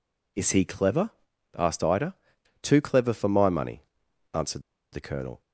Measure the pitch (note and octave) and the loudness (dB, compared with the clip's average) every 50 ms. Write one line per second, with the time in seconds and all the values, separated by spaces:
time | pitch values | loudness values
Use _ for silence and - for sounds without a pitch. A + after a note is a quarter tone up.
0 | _ _ _ _ _ _ _ G2+ F2+ - - G2 F2+ - - - F#2+ F#2+ G#2 D#3 | _ _ _ _ _ _ _ -6 -4 0 2 2 0 0 -2 0 0 0 2 0
1 | G#3 A3+ _ _ _ _ _ _ _ _ _ - E2+ E2+ D#2 - - D#2+ F2+ G2+ | -2 -4 _ _ _ _ _ _ _ _ _ -2 -2 -2 -2 0 0 2 2 2
2 | C#3+ F#3 F#3+ _ _ _ _ _ _ _ _ _ - - C#3+ D3 C#3+ - - C3 | 0 -6 -8 _ _ _ _ _ _ _ _ _ 0 2 2 2 2 4 2 2
3 | A#2+ B2 A2 - - G2+ G2+ G2+ G2+ F#2+ F2 D#2 B1+ A#1+ A#1 - _ _ _ _ | 2 2 -4 -2 -2 0 4 4 4 4 2 0 -4 -6 -8 -12 _ _ _ _
4 | _ _ _ _ _ _ - E2 D2+ - - D2 - _ _ _ _ _ - D2 | _ _ _ _ _ _ -6 -4 -4 -4 -8 -12 -14 _ _ _ _ _ -14 -14
5 | - - D2+ C#2 B1+ B1+ A#1+ - _ _ | -10 -8 -8 -8 -8 -10 -12 -14 _ _